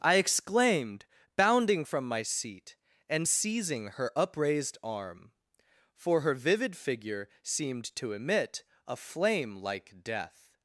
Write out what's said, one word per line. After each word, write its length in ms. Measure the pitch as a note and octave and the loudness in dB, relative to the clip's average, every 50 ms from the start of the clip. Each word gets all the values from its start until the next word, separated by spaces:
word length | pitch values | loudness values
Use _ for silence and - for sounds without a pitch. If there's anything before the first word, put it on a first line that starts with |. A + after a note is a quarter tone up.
| - | 6
I 120 | D#3+ F3+ | 6 6
exclaimed, 880 | F#3+ F#3 - - - _ - G3 A#3+ B3 B3 G3+ D#3 B2 A2 G2+ G2+ - _ _ _ _ _ _ | 6 6 4 2 0 _ 2 2 4 6 6 4 2 0 -4 -8 -14 -16 _ _ _ _ _ _
bounding 500 | - F#3+ G#3+ A#3+ B3 A#3 G#3 G#3 E3 | 2 4 6 6 4 4 4 2 2
from 240 | D3 - - C#3+ B2+ | 0 -2 -2 -2 -2
my 160 | B2 A#2 A2 | 0 -2 -2
seat 540 | A2 - - - - A2+ G2 F#2 _ - - _ _ _ _ _ _ - | -2 -2 -4 -6 -6 -8 -10 -12 _ -20 -20 _ _ _ _ _ _ -2
and 200 | D3 D#3 E3 | -2 0 2
seizing 600 | E3 - - - G#3+ A3 A#3 G#3 E3 D3 A2+ G#2+ G2+ - | 2 0 0 0 0 -2 -2 -2 -2 -4 -4 -6 -8 -6
her 140 | - C3 - _ | -4 -4 -2 _
upraised 640 | D3 F3+ F#3 - D3+ D3 C#3+ D3+ D3 C3+ - - - - | 0 0 0 0 0 0 2 2 0 -2 -4 -10 -8 -8
arm; 480 | A2+ A2 G2+ G2 F#2 F2 F2 - - _ _ _ _ _ _ _ _ _ _ _ _ _ | -8 -6 -6 -8 -10 -12 -14 -20 -20 _ _ _ _ _ _ _ _ _ _ _ _ _
for 260 | _ - F3 E3+ D#3+ | _ 0 2 2 4
her 140 | C#3+ D#3 C3+ | 4 2 0
vivid 420 | C3 A#2+ D#3 F#3+ A3 B3+ B3 F3 | 2 2 2 2 2 2 -4 -4
figure 540 | - - D3 B2+ A2+ G#2+ G#2+ G#2 G2+ G2+ _ _ _ | -4 -4 -4 -4 -4 -4 -8 -6 -6 -8 _ _ _
seemed 540 | _ - - - D3+ C3+ B2+ A#2+ A2+ - _ | _ -6 -4 -4 -4 -4 -4 -6 -8 -10 _
to 160 | - C3 A2+ | -8 -6 -6
emit 520 | G#2 G#2 A#2+ D#3 G#3 G3+ C3 - - - _ _ _ _ _ | -6 -6 -2 0 0 0 0 -2 -8 -14 _ _ _ _ _
a 120 | - B2+ - | -10 -10 -10
flame 640 | - - - D#3 F#3 A3 A3 F3+ C3+ A2 G2+ F#2+ | -10 -12 -4 0 0 2 2 0 -2 -6 -8 -6
like 420 | F#2+ G2 G2+ F#2+ _ - G#2 F2+ _ | -6 -4 -6 -6 _ -14 -20 -12 _
death. 480 | A2+ A2+ G#2 F2 D#2 _ _ _ _ _ _ | -6 -4 -4 -6 -8 _ _ _ _ _ _